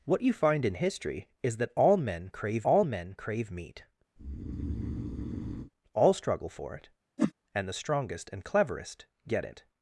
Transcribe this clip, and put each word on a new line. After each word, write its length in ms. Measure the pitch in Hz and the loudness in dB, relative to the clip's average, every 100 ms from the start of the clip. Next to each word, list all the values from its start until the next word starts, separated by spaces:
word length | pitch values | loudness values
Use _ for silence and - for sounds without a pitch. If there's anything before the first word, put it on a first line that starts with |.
What 180 | - 185 | 2 4
you 120 | 254 | 4
find 320 | - 156 151 | 4 4 4
in 100 | 120 | 2
history 520 | 92 180 - 76 - - _ | 2 -2 -2 -6 -6 -10 _
is 140 | 127 113 | -4 0
that 140 | 120 | -2
all 200 | - 147 | 4 6
men 340 | 202 123 85 92 | 6 2 -4 -8
crave 380 | - 107 113 | -6 -2 0
all 200 | 131 175 | 4 4
men 340 | 180 98 87 | 4 -2 -6
crave 380 | 95 - 110 110 | -10 -4 -4 -4
meat, 340 | 87 85 - - _ _ _ - - - - - - - - - - - - - - - _ _ | -8 -10 -16 -20 _ _ _ -12 -10 -8 -6 -4 -4 -4 -6 -6 -6 -6 -6 -8 -8 -12 _ _
all 180 | 107 147 | 4 6
struggle 380 | 190 - 98 82 | 6 -2 -4 -4
for 260 | - 69 - | -10 -10 -10
it, 140 | - _ _ - 196 _ _ | -16 _ _ -2 -2 _ _
and 120 | 101 95 | -6 -4
the 60 | |
strongest 560 | 92 - 143 123 85 - | -6 -2 -2 -2 -8 -8
and 140 | 98 | -10
cleverest 600 | - - - 80 - - - _ - | 0 2 2 -2 -8 -16 -20 _ -2
get 200 | 107 53 | -2 -2
it. 180 | - _ _ | -14 _ _